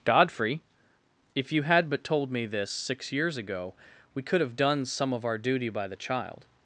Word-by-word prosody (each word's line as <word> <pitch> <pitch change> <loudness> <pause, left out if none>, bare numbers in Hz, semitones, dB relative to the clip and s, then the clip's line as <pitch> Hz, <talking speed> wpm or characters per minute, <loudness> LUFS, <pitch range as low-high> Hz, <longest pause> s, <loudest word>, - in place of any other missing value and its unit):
"Godfrey, - - +5 0.7
if 135 0 -2
you 155 -1 +4
had 170 +2 +6
but 145 -1 -2
told 145 -4 0
me 120 -2 -2
this 105 -2 -3
six 130 -1 -4
years 155 +2 0
ago, 95 -5 -6 0.4
we 135 - -4
could 185 +6 +2
have 125 -7 -1
done 140 +1 +3
some 130 +1 -1
of 120 -2 -4
our 115 -1 0
duty 125 +1 0
by 105 -2 -4
the 95 - -10
child. 125 +1 -5
130 Hz, 200 wpm, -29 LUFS, 115-145 Hz, 0.7 s, had